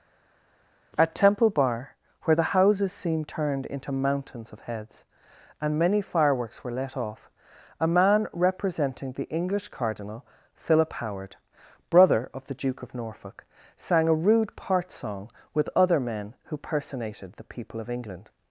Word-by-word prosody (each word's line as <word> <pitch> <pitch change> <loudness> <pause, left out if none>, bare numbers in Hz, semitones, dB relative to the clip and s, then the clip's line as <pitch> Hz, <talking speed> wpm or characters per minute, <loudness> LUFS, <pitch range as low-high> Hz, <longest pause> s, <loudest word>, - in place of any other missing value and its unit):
At 160 0 +3
Temple 205 +3 +6
Bar, 130 - -1 0.3
where 160 -2 +4
the 165 +4 +1
houses 195 0 +4
seemed 160 -6 +1
turned 145 -3 -3
into 140 0 -7
mountains 135 -3 -3
of 105 - -15
heads, 115 -2 -9 0.5
and 150 0 -1
many 180 +6 +3
fireworks 145 - 0
were 125 - -5
let 130 +2 -5
off, 110 -4 -7 0.5
a 160 - +2
man 195 +5 +4
representing 170 -8 -1
the 140 - -4
English 185 +5 -2
cardinal 110 -2 -5 0.3
(Philip 160 0 +2
Howard, 100 -4 -7 0.5
brother 170 -9 +6
of 135 - -10
the 135 - -7
Duke 130 -1 -4
of 125 - -14
Norfolk) 115 -3 -10 0.3
sang 165 -2 +3
a 160 - +5
rude 215 +7 +3
part 185 -1 -1
song 105 0 -5 0.2
with 150 -1 0
other 180 -4 +5
men 110 -2 -6
who 150 - -5
personated 115 - -4
the - - -13
people 115 -1 -10
of 115 - -9
England. 110 -5 -8
140 Hz, 150 wpm, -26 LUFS, 120-175 Hz, 0.5 s, Temple